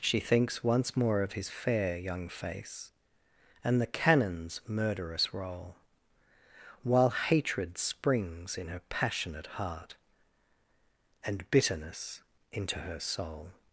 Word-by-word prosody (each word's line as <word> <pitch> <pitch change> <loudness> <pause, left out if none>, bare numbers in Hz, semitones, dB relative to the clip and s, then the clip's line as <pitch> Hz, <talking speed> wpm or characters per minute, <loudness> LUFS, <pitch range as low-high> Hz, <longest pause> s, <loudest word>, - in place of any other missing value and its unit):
She - - +4
thinks 120 0 +3
once 125 +3 +2
more 110 -5 +4
of 100 0 -2
his 100 -3 -4
fair 105 -8 0
young 90 0 -6
face, 85 - -9 0.7
And 125 +1 +4
the 115 - +1
cannon's 90 - +3
murderous 100 -7 0
roll, 90 -1 -8 1.1
While 125 +1 +6
hatred 110 - +1
springs 95 - -1
in 90 -3 -7
her 90 +1 -8
passionate - - -2
heart, - - -7 1.3
And 100 -2 -5
bitterness 80 - +2 0.3
into - - -3
her - - -8
soul. 80 +2 -4
95 Hz, 115 wpm, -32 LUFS, 90-120 Hz, 1.3 s, While